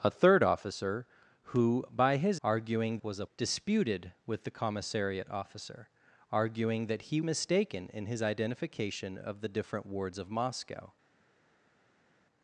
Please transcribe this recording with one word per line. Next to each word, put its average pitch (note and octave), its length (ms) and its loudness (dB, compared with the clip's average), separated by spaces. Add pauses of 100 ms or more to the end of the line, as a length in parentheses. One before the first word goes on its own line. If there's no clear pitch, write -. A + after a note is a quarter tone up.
A G#2 60 6
third F3+ 320 6
officer, G2 640 0 (400)
who A#2+ 460 4
by C3 260 4
his F3+ 260 0
arguing A2+ 580 0
was G2+ 180 -6
a G2 160 -4
Disputed A#2 760 0 (120)
with A2 180 -4
the - 80 -4
commissariat G2+ 800 -2
officer, G#2 600 -10 (420)
arguing A2+ 540 2
that G#2+ 180 -4
he D3+ 180 0
mistaken D#3+ 720 0
in G#2 120 -4
his A2+ 160 -2
identification G#2+ 960 -2
of G2+ 240 -8
the G#2+ 80 -6
different G2+ 380 -4
wards G2 320 -4
of F#2 120 -10
Moscow. A2+ 640 -6 (1500)